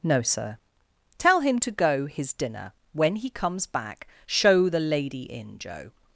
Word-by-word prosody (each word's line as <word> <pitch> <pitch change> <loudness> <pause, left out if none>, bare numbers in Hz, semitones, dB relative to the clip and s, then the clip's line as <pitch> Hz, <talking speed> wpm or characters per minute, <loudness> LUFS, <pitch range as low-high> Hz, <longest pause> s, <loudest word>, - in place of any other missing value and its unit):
"No, 150 -7 +2
sir." 115 -2 -2 0.6
"Tell 360 +1 +5
him 270 -4 +1
to 245 0 0
go 150 -9 +1
his 145 -2 -7
dinner 110 -3 -8 0.2
when 155 +6 +1
he 260 +5 -7
comes 185 -6 -4
back. - - -8 0.2
Show 185 -3 +5
the 170 -2 -1
lady 140 -4 -3
in, 105 -4 -14
Joe." - - -13
160 Hz, 165 wpm, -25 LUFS, 135-205 Hz, 0.6 s, Tell